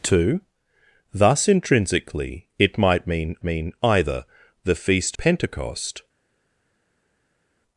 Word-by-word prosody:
Two 95 Hz, -, +2 dB, 0.7 s
Thus 105 Hz, -, +4 dB
intrinsically 145 Hz, -, +1 dB
it 100 Hz, -2 st, +4 dB
might 90 Hz, -2 st, +3 dB
mean 85 Hz, -1 st, -4 dB
mean 85 Hz, -1 st, -4 dB
either 65 Hz, -, +1 dB, 0.4 s
the -, -, +1 dB
feast 95 Hz, -2 st, 0 dB
Pentecost 170 Hz, +2 st, -2 dB
95 Hz, 85 wpm, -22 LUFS, 85-135 Hz, 0.7 s, Thus